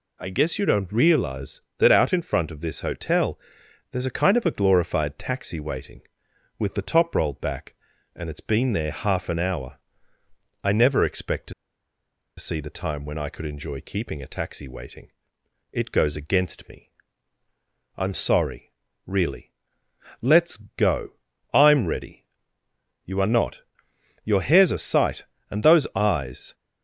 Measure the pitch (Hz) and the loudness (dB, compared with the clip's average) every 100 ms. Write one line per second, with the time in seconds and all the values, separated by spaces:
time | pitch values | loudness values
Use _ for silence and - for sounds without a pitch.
0 | _ _ 92 95 160 - 190 107 90 107 | _ _ -6 0 0 2 0 0 0 2
1 | 160 156 78 67 67 - _ _ 120 104 | 4 4 0 -4 -8 -12 _ _ 6 6
2 | 120 175 - 92 78 76 82 - 82 69 | 4 0 0 0 0 -4 -6 -4 -4 -6
3 | - 175 113 73 _ - _ _ _ 127 | -2 0 0 -6 _ -20 _ _ _ -4
4 | 127 - 156 226 127 - 98 92 82 82 | -4 0 2 2 0 0 4 4 2 -2
5 | 76 - - 127 - 80 73 67 67 - | -2 -4 -6 -6 -6 -6 -6 -8 -8 -18
6 | _ _ _ _ _ _ 101 - - 160 | _ _ _ _ _ _ -2 -2 0 0
7 | 165 92 78 71 76 69 - _ _ _ | 2 0 -2 -2 -6 -6 -12 _ _ _
8 | _ - 82 78 - 110 131 95 78 - | _ -10 -8 -8 -2 0 2 0 -2 -2
9 | 107 92 - 85 92 82 64 - _ _ | -2 -2 -2 -2 -2 -2 -6 -14 _ _
10 | _ _ _ - _ _ 101 104 127 135 | _ _ _ -20 _ _ 0 4 4 4
11 | 82 - - 78 - - _ _ _ _ | 0 -2 -4 -6 -6 -18 _ _ _ _
12 | _ _ _ - - 80 71 - 85 73 | _ _ _ -12 -6 -4 -6 -6 -6 -4
13 | 71 78 73 - 78 73 76 67 - 101 | -6 -6 -6 -6 -8 -6 -8 -8 -8 -8
14 | - 73 67 - 82 - 67 62 60 - | -6 -8 -8 -8 -8 -8 -12 -12 -14 -16
15 | - _ _ _ _ _ _ 120 113 - | -20 _ _ _ _ _ _ -6 -2 0
16 | 78 78 69 92 92 - - - _ _ | 0 -2 0 0 0 -6 -14 -20 _ _
17 | _ _ _ _ _ _ _ _ _ - | _ _ _ _ _ _ _ _ _ -6
18 | 95 - - 98 76 60 _ _ _ _ | -4 -4 2 2 2 -6 _ _ _ _
19 | - 98 80 64 - _ _ _ _ _ | -4 -2 -2 -4 -14 _ _ _ _ _
20 | - - 123 143 - - - - 101 69 | -20 -6 4 4 2 -14 -14 0 2 2
21 | 52 _ _ _ _ 123 147 147 90 69 | -4 _ _ _ _ 4 6 4 0 -4
22 | 55 - _ _ _ _ _ _ _ _ | -6 -16 _ _ _ _ _ _ _ _
23 | - 95 95 117 73 - _ _ _ _ | -6 0 2 2 0 -6 _ _ _ _
24 | _ _ - 101 87 170 180 92 - 156 | _ _ 0 0 4 4 4 0 0 2
25 | 95 - - _ _ 104 151 165 131 98 | 2 -2 -14 _ _ 2 4 4 2 0
26 | 104 80 67 - - _ _ _ | 2 0 -2 -10 -14 _ _ _